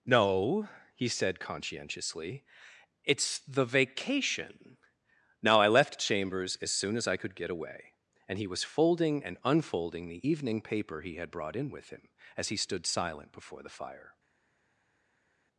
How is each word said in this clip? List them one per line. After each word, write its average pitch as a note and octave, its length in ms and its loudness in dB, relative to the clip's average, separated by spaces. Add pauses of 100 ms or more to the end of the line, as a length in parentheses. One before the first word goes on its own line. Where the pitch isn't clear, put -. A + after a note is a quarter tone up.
'No,' A#2 640 4 (280)
he B2+ 120 -2
said F#2+ 320 -2
conscientiously, E2 1040 -8 (600)
'it's - 340 0
the C3+ 280 0
Vacation - 1120 -2 (680)
now G#2+ 180 8
I G#2 60 8
left B2 320 6
chambers F#2+ 560 -2
as - 160 -6
soon G2+ 260 -2
as A2+ 100 -2
I F#2+ 100 0
could F#2+ 180 -8
get F2 160 -6
away,' - 420 -10 (340)
and G2 120 -6
he G#2 80 -4
was F2+ 160 -4
folding D#3+ 600 2
and F2+ 200 -10
unfolding F2 640 0
the F2 200 -6
evening C3+ 360 0
paper G2+ 400 -6
he D#2+ 160 -10
had E2 160 -10
brought D#2 240 -6
in C#3 120 -6
with D#2 220 -14
him, - 200 -20 (260)
as - 100 -6
he A2 80 -4
stood F#2+ 320 -6
silent D#2+ 460 -4
before - 280 -18
the C#2+ 160 -18
fire. C2+ 380 -14 (1400)